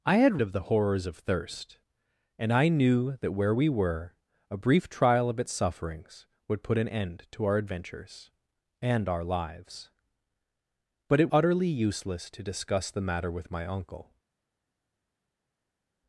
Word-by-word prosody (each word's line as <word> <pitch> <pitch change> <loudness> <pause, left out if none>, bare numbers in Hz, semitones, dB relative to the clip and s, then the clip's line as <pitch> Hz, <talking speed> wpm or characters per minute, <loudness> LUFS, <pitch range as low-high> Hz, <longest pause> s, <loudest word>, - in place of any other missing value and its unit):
I 195 - +5
had 275 +4 +7
of 100 -4 -1
the 100 -1 -4
horrors 100 -1 +1
of 85 - -9
thirst, - - -5 0.6
and 115 +1 0
I 140 +6 +6
knew 130 -4 +3
that - - -3
where 100 +2 +1
we 140 +7 +3
were, 90 - -1 0.3
a 100 - -6
brief 130 - +3
trial 120 -2 +4
of 120 0 -3
its 125 - -3
sufferings 80 -1 -5 0.2
would 105 -1 -3
put 115 -2 0
an 110 +1 +1
end 100 -7 -6
to 110 - -4
our 100 +1 +3
adventures 95 -4 -9 0.5
and 120 -6 0
our 85 -1 -2
lives! 85 -1 -7 1.2
But 145 +1 +5
it 165 - +5
utterly 175 +4 +4
useless 105 - -3
to 100 - -14
discuss 95 -1 -3
the 100 - -4
matter 85 -1 -3
with 85 0 -9
my 85 -1 -6
uncle. 95 -1 -9
105 Hz, 155 wpm, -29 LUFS, 90-125 Hz, 1.2 s, had